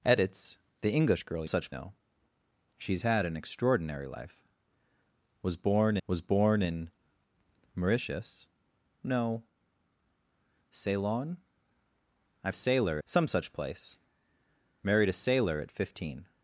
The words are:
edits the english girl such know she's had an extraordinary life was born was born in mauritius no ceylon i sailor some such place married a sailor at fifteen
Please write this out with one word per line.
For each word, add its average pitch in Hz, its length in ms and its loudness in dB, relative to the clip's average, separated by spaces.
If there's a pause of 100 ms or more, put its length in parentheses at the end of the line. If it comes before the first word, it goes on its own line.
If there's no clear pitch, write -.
edits - 540 0 (240)
the 107 100 0
english 127 320 2
girl 80 240 -6
such - 260 -2
know 69 240 -12 (840)
she's 92 240 -2
had 113 240 2
an 82 100 -4
extraordinary 80 720 -2
life - 360 -14 (1000)
was 90 160 -2
born 107 480 4
was 90 160 0
born 104 400 4
in 85 300 -2 (840)
mauritius 92 720 -2 (560)
no 117 400 -2 (1300)
ceylon 107 680 -2 (1040)
i 95 100 -2
sailor 110 520 2
some 165 220 2
such - 260 -2
place - 440 -8 (880)
married 101 260 4
a 92 40 0
sailor 110 460 2
at - 120 -8
fifteen 82 560 -6 (160)